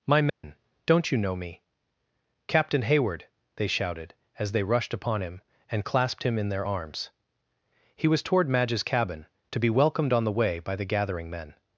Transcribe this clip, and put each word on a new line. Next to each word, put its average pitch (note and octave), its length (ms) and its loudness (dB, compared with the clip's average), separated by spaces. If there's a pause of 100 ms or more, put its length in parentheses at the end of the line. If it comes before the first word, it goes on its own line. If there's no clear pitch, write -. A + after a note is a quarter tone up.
"My C#3+ 120 4
men, C#3+ 360 -2 (320)
don't E3 240 4
you C3+ 60 2
know F#2+ 180 0
me?" F2 260 -10 (840)
"Captain D#3 340 2
Hayward!" A2 440 0 (320)
they G#2+ 100 0
shouted, E2+ 480 -4 (240)
as G#2 120 -2
they G#2 120 0
rushed A#2 320 0
upon G#2+ 260 -4
him, F2+ 200 -8 (280)
and G#2 160 -2
clasped - 380 0
him A#2 160 0
in G2+ 100 0
their G2 160 -2
arms. F2 480 -6 (840)
He - 100 0
was D#3 160 2
toward F3+ 260 2
Madge's B2 340 0
cabin, F2+ 420 -2 (260)
to - 80 -4
be A2+ 100 2
welcomed C#3 440 2
on A#2 100 2
the A2 80 0
way G2+ 300 0
by F#2+ 160 -6
the G2+ 80 -4
gathering F#2+ 440 -2
men. E2 260 -10 (220)